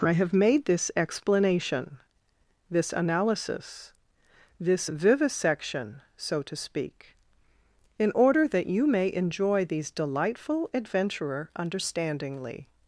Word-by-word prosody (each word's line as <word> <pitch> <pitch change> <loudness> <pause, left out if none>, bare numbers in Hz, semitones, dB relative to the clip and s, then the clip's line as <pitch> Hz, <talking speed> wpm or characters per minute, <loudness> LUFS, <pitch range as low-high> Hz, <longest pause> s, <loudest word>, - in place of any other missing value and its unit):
I 165 - +4
have 180 +1 +1
made 230 +10 +5
this 175 -1 +2
explanation, 175 -6 +1 0.7
this 170 -2 0
analysis, 175 +6 -2 0.7
this 185 -2 +1
vivisection, 155 - +1
so 155 -4 -3
to 150 - -11
speak, 150 - -8 0.8
in 215 -1 +2
order 275 +6 +6
that 185 -9 -1
you 215 +11 +1
may 190 -9 +3
enjoy 190 +2 +1
these 155 -3 -5
delightful 205 - -2
adventurer 190 - -3
understandingly. 150 -7 -5
180 Hz, 100 wpm, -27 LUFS, 155-205 Hz, 0.8 s, order